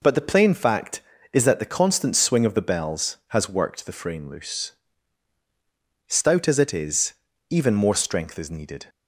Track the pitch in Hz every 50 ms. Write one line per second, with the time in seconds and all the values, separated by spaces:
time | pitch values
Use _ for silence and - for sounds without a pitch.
0 | - 147 127 151 143 - - 196 214 208 175 - - 120 107 101 - - - -
1 | _ _ _ _ _ _ - 135 120 135 - - 110 - - - 180 190 185 -
2 | - 127 - - - - 127 117 117 107 98 107 90 - 90 85 80 78 78 78
3 | - - - _ _ _ - 110 - - 95 95 85 - - - - - - -
4 | - - 82 80 73 69 71 76 - - - - - - _ _ _ _ _ _
5 | _ _ _ _ _ _ _ _ _ _ _ _ _ _ _ _ _ _ _ _
6 | _ _ - - - 151 170 180 - 160 143 135 143 - - 85 76 76 76 -
7 | - - - _ _ _ _ _ _ _ - 170 139 127 107 101 104 101 101 -
8 | - - - 90 80 80 - - 82 76 82 78 76 - 71 69 - _ _ _
9 | _